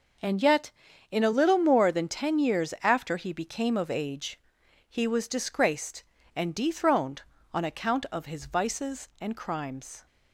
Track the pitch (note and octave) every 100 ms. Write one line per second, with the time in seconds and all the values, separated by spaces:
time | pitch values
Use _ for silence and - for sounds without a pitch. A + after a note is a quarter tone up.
0 | _ _ G3 G3 C#4 D4+ - _ _ -
1 | _ G#3 A3 A#3 D#4+ F#4+ E4 B3+ F#3+ E3+
2 | E3 - D4 D#4 C#4 F#3+ D#3+ - G3+ B3
3 | - F3+ F#3+ E3 E3 - A#3 A3+ D#3+ C3+
4 | D3 C#3 - - _ _ _ _ _ -
5 | A3+ A#3 A3+ B3+ - - G#3+ D3 - -
6 | _ _ _ - F3 D#3+ C#4+ D#4+ E4 B3+
7 | C3+ C#3 - _ _ E3 E3 - A3+ B3+
8 | - E3 D3+ D#3 C#3 F3+ A3 - C#4 C4+
9 | - _ G3 A3+ - D#3+ C#3 C3 - -
10 | _ _ _